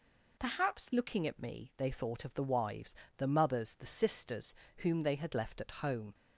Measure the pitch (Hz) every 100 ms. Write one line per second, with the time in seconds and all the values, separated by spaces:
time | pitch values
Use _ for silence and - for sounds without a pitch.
0 | _ _ _ _ 247 - 381 - - 247
1 | 240 208 156 - 120 110 117 - 135 -
2 | 117 117 - - 135 123 107 107 110 -
3 | - - 135 151 151 127 113 - - -
4 | 220 - - 110 - - - - 175 165
5 | 151 143 160 123 110 - 117 - 147 120
6 | 107 - _